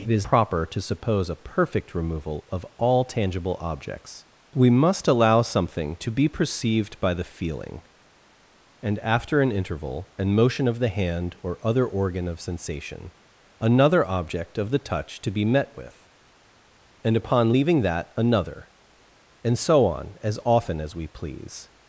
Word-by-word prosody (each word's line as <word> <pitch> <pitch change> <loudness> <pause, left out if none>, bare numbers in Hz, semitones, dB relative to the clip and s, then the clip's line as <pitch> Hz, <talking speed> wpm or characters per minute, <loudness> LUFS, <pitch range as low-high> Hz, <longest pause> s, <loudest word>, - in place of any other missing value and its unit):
It 110 - -8
is 105 -3 +1
proper 95 -7 +2
to - - -7
suppose 100 -1 -2
a - - -5
perfect - - -2
removal 80 -3 -5
of 90 -2 -7
all 125 +2 +4
tangible 95 -7 -3
objects: 80 -6 -9 0.3
we 125 -1 +7
must 160 +10 +4
allow 115 -2 +6
something 85 -7 -2
to 120 - -5
be 140 +7 +2
perceived 115 - 0
by 95 -2 +2
the 90 +1 -6
feeling; 80 -5 -8 1.0
and 105 0 -2
after 120 +6 +1
an 130 - +3
interval 90 -2 -6
and 95 +1 0
motion 120 +3 +3
of 115 +1 -4
the 125 - +2
hand 90 -4 -3
or 90 -2 -6
other 125 +3 +2
organ 95 -3 -3
of 85 0 -9
sensation, 85 -2 -8 0.5
another 135 - +5
object 90 0 -5
of 105 0 -2
the 140 +1 +1
touch - - -6
to - - -4
be 105 -1 -1
met 135 +6 +1
with; - - -18 1.0
and 115 0 +3
upon 115 +1 +3
leaving 140 +6 +4
that, 85 -5 -2
another; 115 -7 0 0.7
and 120 +1 +1
so - - +6
on, - - -6
as 110 +1 -3
often 115 -9 +2
as 75 +1 -9
we 80 -2 -8
please. - - -12
105 Hz, 160 wpm, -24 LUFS, 90-120 Hz, 1.0 s, we